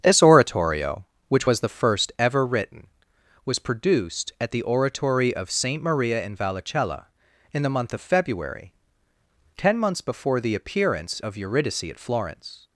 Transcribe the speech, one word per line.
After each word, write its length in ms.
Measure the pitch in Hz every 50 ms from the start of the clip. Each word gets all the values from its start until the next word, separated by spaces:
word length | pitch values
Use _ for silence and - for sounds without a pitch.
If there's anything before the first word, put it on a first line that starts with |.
| -
This 200 | 180 202 - 175
oratorio, 800 | 160 160 143 120 - - 92 85 80 78 76 71 69 71 - - _ _ _ _ _
which 180 | 131 131 -
was 140 | 127 120 -
the 160 | - 107 -
first 380 | - - 117 104 95 - - - -
ever 280 | 117 123 127 139 135
written, 400 | 123 127 110 95 _ - - - _ _ _ _ _ _ _ _ _ _ _ _
was 140 | - 123 -
produced 760 | _ - 123 113 - 185 190 127 90 85 - - - - _ _
at 120 | 117 -
the 100 | - 120
oratory 720 | - - 120 127 135 135 - - 147 139 131 127 127 123 -
of 160 | - 95 -
Saint 320 | - - - 127 139 156
Maria 400 | - 165 156 139 123 117 113 113
in 140 | 87 104 104
Vallicella, 680 | - 104 95 95 92 - - - 151 127 92 73 - - _ _ _ _ _ _ _ _ _
in 100 | - 147
the 120 | 143 135 135
month 180 | 127 120 -
of 80 | - 127
February, 720 | - - 180 185 185 - 110 87 76 67 - - - 92 _ _ _ _ _ _ _ _ _ _ _ _ _ _ _ _ _
ten 200 | - - 196 220
months 240 | 233 220 202 180 -
before 380 | - - 123 - - 143 131 123
the 160 | 113 117 104
appearance 640 | 95 _ - - 202 202 180 107 76 80 87 - -
of 180 | - 110 101
"Eurydice" 480 | 107 98 95 113 143 156 110 - - -
at 140 | 80 62 -
Florence. 600 | - - 120 117 101 80 73 _ - - - - - _ _